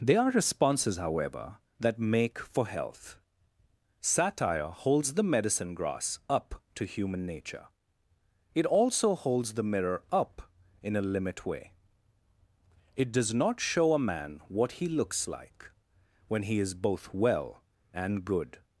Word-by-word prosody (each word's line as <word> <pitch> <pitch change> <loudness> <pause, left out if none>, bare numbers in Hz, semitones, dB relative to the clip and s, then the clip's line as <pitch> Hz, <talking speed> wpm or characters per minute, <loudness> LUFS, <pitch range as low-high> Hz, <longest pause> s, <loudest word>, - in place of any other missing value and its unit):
They 135 - +7
are 245 +4 +5
responses, 140 - +3
however, 80 -2 -4 0.2
that 115 0 +1
make 115 +1 +2
for - - -1
health. - - -8 0.8
Satire 75 -2 +2
holds 135 - +2
the 220 - +3
medicine 105 - +1
grass - - -2
up - - -2
to - - -4
human 95 -3 -4
nature. 80 -3 -10 0.9
It 165 +1 +3
also 225 -2 +5
holds 125 - -1
the 115 - -1
mirror 95 -4 -1
up - - -1 0.3
in 105 +1 -3
a 105 - +2
limit 95 -2 -3
way. 100 - -7 1.2
It 130 -3 0
does 120 -2 +2
not 215 - +2
show 165 -2 +4
a 155 - +4
man 75 - -4
what 120 +6 0
he 175 - -3
looks 160 -3 0
like - - -12 0.6
when 110 -1 -1
he 105 +1 0
is 95 -2 -1
both 90 0 -3
well - - +1 0.3
and 95 +2 -3
good. - - -2
110 Hz, 140 wpm, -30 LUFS, 95-140 Hz, 1.2 s, They